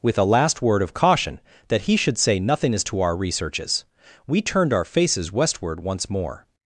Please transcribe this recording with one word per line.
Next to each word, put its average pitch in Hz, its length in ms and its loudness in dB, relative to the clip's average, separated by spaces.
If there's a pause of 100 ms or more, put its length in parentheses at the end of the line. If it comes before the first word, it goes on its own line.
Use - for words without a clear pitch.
With 120 140 2
a 101 60 4
last 120 400 2
word 107 180 2
of 92 140 -4
caution - 440 2 (280)
that 110 160 0
he 214 120 2
should 147 220 0
say 101 220 2
nothing 123 340 0
as 101 120 -2
to 98 160 -4
our 87 140 2
researches, - 720 -4 (400)
we 175 160 0
turned 175 320 2
our 90 120 2
faces 101 460 0
westward 92 520 -2
once 92 260 -4
more. 87 380 -6 (180)